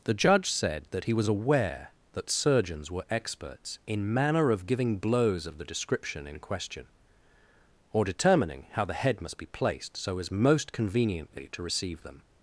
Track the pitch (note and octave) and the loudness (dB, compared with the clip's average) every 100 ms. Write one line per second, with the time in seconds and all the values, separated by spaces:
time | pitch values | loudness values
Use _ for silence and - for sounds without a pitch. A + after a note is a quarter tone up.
0 | - G#2 F3 G3 - - F2+ D2+ - F#2+ | 0 4 6 6 4 -2 -2 -2 -6 -6
1 | - A2+ A2 G2+ A#2 C#3+ F#2+ C2+ - _ | 0 2 2 2 4 4 2 -4 -12 _
2 | _ - - - D3+ C3 F2+ D#2 D2+ F2+ | _ -10 -4 0 4 4 2 -6 -6 -8
3 | - A#2 - - C#2+ - - - - G#2+ | -2 -4 -4 -10 -12 -12 -14 -14 -6 -4
4 | G2+ A#2+ C#3+ D#3+ D3 G#2 F#2 B2+ B2 G2+ | 0 2 2 4 4 2 0 0 0 0
5 | G#2+ B2 A#2 F2+ D#2+ D2+ D#2 - - C3 | 2 4 4 2 -6 -10 -10 -8 -2 -2
6 | - D#2 C#2+ D2+ - G2 - - B1 _ | -2 -8 -10 -12 -8 -6 -6 -12 -16 _
7 | _ _ _ _ _ _ _ _ _ A2 | _ _ _ _ _ _ _ _ _ 0
8 | G2 F#2 F3+ F3+ F2 C2+ - - G2 F2 | 0 4 6 6 4 -4 -6 -4 -2 0
9 | C3+ A2+ E2 - E2+ - B2 D#2+ - - | 0 0 -6 -10 -14 -2 -2 -2 -10 -8
10 | - F#2 E2+ F#2+ B2+ D3+ - - G#2+ A2+ | -4 -4 -4 2 4 4 0 -2 0 2
11 | A2+ E2+ D2 - C2+ - - - F#2+ D#2 | 0 -2 -8 -14 -12 -8 -6 -4 -6 -8
12 | - C#2 _ _ | -12 -16 _ _